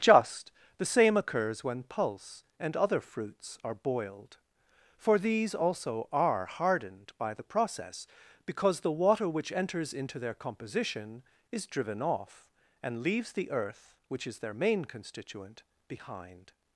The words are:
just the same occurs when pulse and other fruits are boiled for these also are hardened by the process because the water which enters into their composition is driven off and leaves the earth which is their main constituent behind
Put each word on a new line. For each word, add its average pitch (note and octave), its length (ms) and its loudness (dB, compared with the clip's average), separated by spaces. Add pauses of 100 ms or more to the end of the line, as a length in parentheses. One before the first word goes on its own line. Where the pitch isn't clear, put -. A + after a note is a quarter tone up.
just - 480 8 (280)
the F#3 60 -2
same A3 300 6
occurs A2+ 480 0
when B2+ 200 -4
pulse - 600 -6 (160)
and D#3 160 -4
other F#3+ 240 2
fruits - 640 -10
are A2+ 120 -6
boiled G#2 640 -6 (580)
for G#3+ 220 4
these A3 340 0
also C#3+ 580 -2
are C#3+ 360 2
hardened A#2 720 -2
by G#2+ 160 -4
the A2 80 -12
process - 640 -4 (400)
because F#3+ 320 2
the E3+ 120 0
water F#3 380 4
which D#3 220 -2
enters F3+ 420 -2
into C3+ 240 -6
their A#2+ 160 -4
composition A2+ 880 -6 (300)
is A3 160 -6
driven A2 340 -2
off B2+ 460 -4 (340)
and A#2+ 220 -6
leaves G#3+ 300 -2
the - 180 -6
earth G#2+ 420 -6 (140)
which C3 180 -8
is A#2 140 -10
their G#2+ 160 -8
main F#3 300 0
constituent G#2 760 -14 (260)
behind F#2 640 -14 (240)